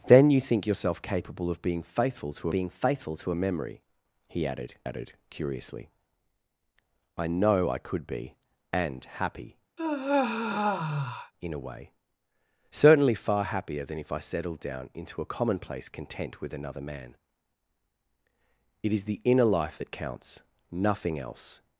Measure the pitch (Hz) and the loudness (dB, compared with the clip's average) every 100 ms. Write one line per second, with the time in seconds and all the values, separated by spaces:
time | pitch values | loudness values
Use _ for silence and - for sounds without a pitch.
0 | - 127 147 139 - 113 107 101 92 85 | 12 10 10 6 4 0 2 2 2 -2
1 | - 95 - 80 87 87 92 85 80 - | -2 -4 -4 -4 -4 -2 -2 -2 -2 0
2 | 127 - 73 73 85 95 90 - 127 143 | 0 -2 -8 -4 -2 -2 -2 -2 0 0
3 | - 78 - 85 95 87 58 53 _ _ | -6 -6 -4 -2 -2 -2 -6 -10 _ _
4 | _ _ _ 87 73 64 62 - 62 62 | _ _ _ -4 -4 -4 -10 -10 -10 -10
5 | 57 - _ - 73 65 - 55 - _ | -12 -18 _ -6 -4 -4 -6 -10 -14 _
6 | _ _ _ _ _ _ _ _ _ _ | _ _ _ _ _ _ _ _ _ _
7 | _ - 82 87 104 98 85 64 - 87 | _ -4 -2 2 4 4 2 -2 -4 -6
8 | 69 62 57 _ _ _ _ 90 82 65 | -4 -8 -8 _ _ _ _ -2 -2 -6
9 | - - 92 - 58 _ _ - 320 285 | -14 -4 -4 -4 -16 _ _ -6 -4 -4
10 | 269 285 233 220 226 208 208 185 156 147 | 0 2 2 -2 -4 -2 -2 -2 -2 -2
11 | 127 117 - _ 85 73 64 58 - _ | -4 -8 -14 _ -8 -6 -8 -12 -16 _
12 | _ _ _ _ _ _ _ - 147 151 | _ _ _ _ _ _ _ 6 8 10
13 | 139 110 - 104 98 104 - 73 69 78 | 6 2 0 0 0 -4 -4 -6 -6 -8
14 | 73 76 - 87 85 80 71 65 65 - | -6 -4 -2 -4 -4 -6 -8 -8 -10 -12
15 | 85 - 78 - 117 95 - 65 - - | -10 -8 -8 -2 0 0 -4 -10 -8 -10
16 | 73 - 73 - 73 71 71 69 71 71 | -10 -8 -8 -8 -10 -8 -8 -8 -10 -10
17 | 62 58 _ _ _ _ _ _ _ _ | -14 -20 _ _ _ _ _ _ _ _
18 | _ _ _ _ _ _ _ _ 107 104 | _ _ _ _ _ _ _ _ 0 0
19 | 98 104 120 127 117 90 78 - - - | -2 0 4 6 6 4 0 -6 -10 -6
20 | 73 60 - - _ _ _ 87 104 101 | -6 -6 -8 -10 _ _ _ 0 0 2
21 | 90 76 62 - - - _ | -2 -4 -6 -8 -8 -8 _